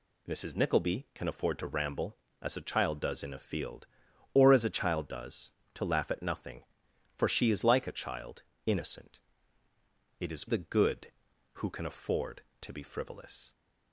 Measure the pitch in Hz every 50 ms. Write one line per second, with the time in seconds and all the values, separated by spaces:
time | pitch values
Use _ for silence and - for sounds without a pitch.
0 | _ _ _ _ _ - 82 - - 82 76 92 127 - - - 85 90 90 127
1 | - _ _ - 95 85 - - - 82 78 - 90 73 69 76 76 76 71 69
2 | 80 104 - _ _ _ _ _ - 82 - 90 80 - - 117 101 85 78 76
3 | 73 73 71 - - 71 67 67 - - - 78 69 60 60 58 - _ _ _
4 | _ _ _ _ - _ _ 135 135 135 135 123 110 110 - - - 90 82 80
5 | 76 - 67 62 60 65 - - - - _ _ _ _ _ - 107 85 82 78
6 | 71 - - - - 90 80 - - 69 60 60 - _ _ _ _ _ _ _
7 | _ _ _ - 117 101 - - 127 117 107 98 - 113 123 135 - - - -
8 | - - 62 60 58 60 60 - _ _ _ _ _ 113 104 90 80 - - -
9 | - - - - _ _ _ _ _ _ _ _ _ _ _ _ _ _ _ _
10 | _ _ _ _ 92 80 80 76 - - - 98 87 _ - 110 101 78 65 -
11 | - - _ _ _ _ _ _ _ _ _ - - 95 - - 85 78 - -
12 | - - 92 78 71 - - - _ _ _ _ - - 69 76 69 - - -
13 | 69 - - 95 - - - - - - _ _ _ _ _ _ _ _